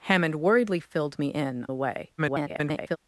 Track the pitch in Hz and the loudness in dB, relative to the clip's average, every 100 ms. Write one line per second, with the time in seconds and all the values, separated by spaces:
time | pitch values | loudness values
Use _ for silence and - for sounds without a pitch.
0 | - 190 165 156 170 240 220 175 - 165 | 4 4 4 2 4 4 4 -2 -2 -4
1 | 147 - 143 - 139 123 120 131 135 - | -2 -2 -2 -2 -2 -4 -6 -4 -2 -4
2 | - - 151 139 143 - 147 151 - 165 | -10 -4 -2 0 -4 -4 -4 -4 -4 -6